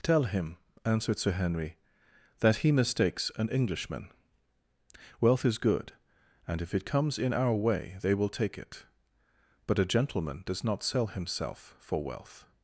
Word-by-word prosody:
"Tell 160 -3 +5
him," 95 -7 -3 0.3
answered 110 -1 +1
Sir 100 - +2
Henry, 85 -3 -2 0.6
"that 110 -1 +6
he 155 - +4
mistakes 125 -4 +2
an 110 0 0
Englishman. 120 - -2 1.1
Wealth 125 +3 +5
is 115 -3 +3
good, - - +1 0.6
and 85 0 -3
if 85 +4 -7
it 95 -1 0
comes 145 -1 +1
in 125 -1 0
our 125 -2 +3
way 105 -4 0
they 100 +1 +3
will 100 0 +1
take 105 0 -3
it; - - -14 0.8
but 105 - +1
a 95 - +4
gentleman 95 - 0
does 95 +4 -4
not 105 -3 -1
sell 125 -4 +1
himself 90 -3 -6
for - - -3
wealth. - - -11
105 Hz, 155 wpm, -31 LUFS, 95-120 Hz, 1.1 s, that